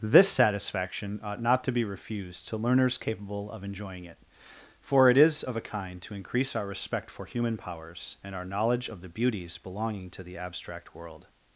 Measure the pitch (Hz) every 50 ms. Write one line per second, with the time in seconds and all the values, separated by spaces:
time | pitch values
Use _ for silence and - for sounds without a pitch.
0 | 110 107 117 170 190 - - - 120 107 101 101 - - - 98 92 95 - -
1 | 107 98 101 101 - 104 104 107 117 117 127 127 - - 120 120 113 101 98 -
2 | - - 113 101 95 90 87 - - - 113 110 110 120 127 131 131 127 - -
3 | - - 110 98 104 98 101 101 101 104 - 101 98 101 98 90 104 95 92 90
4 | 87 85 82 _ - _ _ - - - - - - - - _ _ - 143 135
5 | 131 127 123 131 151 165 147 - - 131 113 110 - - - 104 95 90 92 92
6 | - - 107 98 95 - - 123 135 - - 113 104 98 98 - - - - 107
7 | - - - - 95 - - 120 120 117 113 110 - 92 87 82 80 82 85 -
8 | - - - _ - 98 98 92 90 92 98 101 110 117 123 123 123 - - 90
9 | 90 87 82 107 120 127 113 98 87 85 - - - 95 92 101 110 110 107 98
10 | 92 90 - - 90 87 90 85 90 92 90 - - - 87 85 - - _ 85
11 | 85 82 78 80 - _ _ _ _ _ _